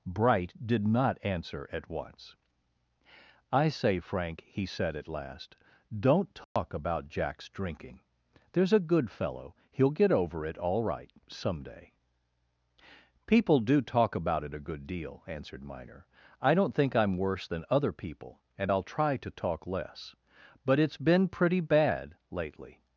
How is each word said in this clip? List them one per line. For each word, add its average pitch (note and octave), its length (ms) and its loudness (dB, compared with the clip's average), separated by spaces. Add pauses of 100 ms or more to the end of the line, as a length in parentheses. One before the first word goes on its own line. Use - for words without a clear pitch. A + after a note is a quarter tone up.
Bright F#2+ 480 2 (120)
did G#2+ 220 2
not A#2 360 2
answer E2+ 480 -4
at E2 160 -8
once. - 480 -12 (1160)
"I C#3+ 160 4
say, G#2+ 320 0
Frank," E2+ 480 -6
he - 180 -4
said E2+ 300 -4
at D2 120 -10
last, C#2 480 -12 (420)
"don't C#3 360 2
talk - 400 -6
about D#2 340 -4
Jack's D2+ 420 -6
drinking D2+ 500 -10 (540)
there's F3+ 200 2
a A3 60 6
good D#3+ 320 2
fellow. C2+ 440 -6 (160)
He'll C3+ 200 4
get F#3+ 200 2
over E2+ 320 0
it D#2 140 -6
all F#2 240 0
right, C#2+ 320 -4 (140)
some F2 340 -6
day." - 320 -18 (1300)
"People G#3+ 320 6
do B2 200 4
talk A#2+ 360 2
about D#2+ 280 0
it D2 120 -8
a D2+ 120 -10
good D2 200 -8
deal," D#2 400 -8
answered D2 360 -12
Miner. B1+ 440 -14 (340)
"I C#3 140 4
don't F3 180 2
think C3+ 220 2
I'm G#2 200 4
worse F#2+ 320 -2
than E2 220 -6
other C3 240 2
people, - 480 -12 (160)
and G2 160 0
I'll G2 140 2
try D3+ 340 -2
to - 140 -8
talk E2+ 340 -4
less. - 480 -8 (500)
But C3 140 2
it's D#3 200 0
been F3 300 4
pretty F3+ 340 2
bad, A2+ 540 2 (140)
lately. D2+ 540 -8 (120)